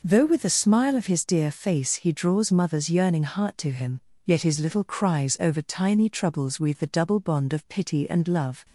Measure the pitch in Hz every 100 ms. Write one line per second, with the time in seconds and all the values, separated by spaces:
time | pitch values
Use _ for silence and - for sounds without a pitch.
0 | 175 208 311 330 180 - 208 214 269 262
1 | 196 175 - 170 151 - 202 156 131 -
2 | 175 156 175 190 220 180 175 151 151 175
3 | 185 165 147 190 208 - 147 131 127 127
4 | _ - - 165 170 147 156 208 190 -
5 | 196 156 135 - 175 156 - - 190 208
6 | 220 - 180 156 135 - 151 147 151 170
7 | 170 208 180 147 135 151 _ - 175 151
8 | 143 175 165 175 135 131 -